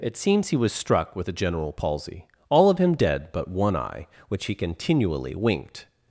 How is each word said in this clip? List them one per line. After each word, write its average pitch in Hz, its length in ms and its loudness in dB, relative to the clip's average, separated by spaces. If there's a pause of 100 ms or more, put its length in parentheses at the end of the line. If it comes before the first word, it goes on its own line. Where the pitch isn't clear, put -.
It 113 160 -6
seems 202 320 2
he 160 80 0
was 117 160 2
struck - 420 -2
with 92 140 -6
a 92 40 -6
general 85 380 -2
palsy, 76 540 -6 (240)
all 180 220 8
of 185 80 0
him 180 160 4
dead 76 360 0
but - 160 -4
one 95 280 0
eye, 58 320 -6 (220)
which - 180 -6
he 101 80 -4
continually 85 800 -2
winked. 95 500 -2 (240)